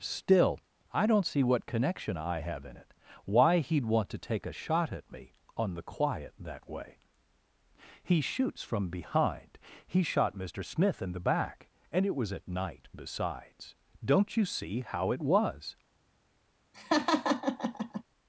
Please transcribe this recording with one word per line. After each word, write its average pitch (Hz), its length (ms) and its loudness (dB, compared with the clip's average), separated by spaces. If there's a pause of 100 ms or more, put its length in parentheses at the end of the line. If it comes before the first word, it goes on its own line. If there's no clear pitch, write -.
"Still, 165 560 4 (320)
I 156 140 2
don't 214 220 4
see 143 160 2
what 123 240 2
connection 117 500 0
I 82 220 -2
have 78 260 -4
in 64 100 -12
it, - 200 -20 (320)
why 160 320 6
he'd 151 260 0
want 110 240 2
to 104 100 -8
take - 280 -4
a 85 60 -6
shot 160 400 -2
at 80 200 -10
me 64 220 -16 (240)
on 101 160 0
the 85 80 -6
quiet 104 560 -2
that 78 320 -10
way." - 260 -10 (1040)
"He 170 200 2
shoots - 400 -2
from 101 260 -2
behind, 90 680 -2 (280)
he 185 160 2
shot 127 320 0
Mister 95 280 -6
Smith 170 400 0
in 90 100 -4
the 90 80 -6
back, 131 480 -2 (240)
and 196 140 0
it 180 100 -2
was 107 160 -2
at - 160 -8
night, 90 480 -4
besides. - 760 -8 (280)
Don't 143 360 2
you 214 80 2
see 98 340 -4
how 95 320 -2
it 151 80 -2
was? 156 560 0 (2500)